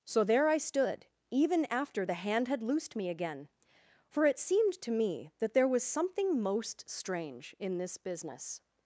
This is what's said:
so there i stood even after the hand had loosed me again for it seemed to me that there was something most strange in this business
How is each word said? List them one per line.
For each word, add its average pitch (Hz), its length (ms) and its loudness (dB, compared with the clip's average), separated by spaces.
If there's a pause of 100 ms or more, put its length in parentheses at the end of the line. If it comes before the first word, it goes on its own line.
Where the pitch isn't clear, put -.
so 226 180 2
there 233 240 4
i 311 100 4
stood 269 480 -2 (240)
even 311 360 4
after 233 400 -2
the 196 100 -2
hand 208 320 0
had 247 160 -2
loosed 277 320 -2
me 190 140 -2
again 160 380 -6 (600)
for 302 160 2
it 285 140 4
seemed 403 420 2
to 233 100 -6
me 185 480 -2
that 226 140 -2
there 262 140 6
was 247 160 2
something 370 580 0
most 202 480 -2
strange 160 720 -8
in 190 180 -4
this 180 200 -6
business 165 640 -8 (240)